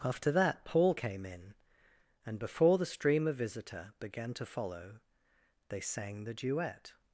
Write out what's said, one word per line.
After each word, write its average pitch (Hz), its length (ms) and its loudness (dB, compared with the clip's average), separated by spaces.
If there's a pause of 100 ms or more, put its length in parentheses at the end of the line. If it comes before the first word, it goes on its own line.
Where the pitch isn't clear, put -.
After 131 280 0
that 175 340 4
Paul 175 300 6
came 98 340 -4
in, 92 300 -14 (720)
and 110 120 -6
before 165 400 4
the 180 80 -2
stream 156 420 2
of 139 80 -2
visitor 107 640 -6
began 117 340 -8
to 117 100 -8
follow, 95 540 -8 (720)
they 98 120 -8
sang 104 440 -8
the 113 100 -8
duet. 135 600 -4 (180)